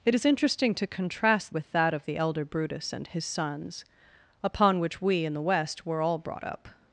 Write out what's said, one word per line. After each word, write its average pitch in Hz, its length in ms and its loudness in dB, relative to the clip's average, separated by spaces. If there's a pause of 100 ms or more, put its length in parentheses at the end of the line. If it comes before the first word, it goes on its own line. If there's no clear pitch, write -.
It 233 120 4
is 247 100 0
interesting 269 520 4
to 196 100 -2
contrast 190 680 0
with 160 240 -6
that 165 200 4
of 151 120 -6
the 151 120 -6
elder 160 280 0
Brutus 156 480 -6
and - 160 -8
his 160 160 -6
sons, 160 600 -6 (600)
upon 196 340 4
which 170 240 -2
we 185 220 2
in 156 100 -2
the 147 80 -2
West 160 420 0
were 160 160 -2
all 160 180 0
brought - 260 -10
up. - 240 -10 (240)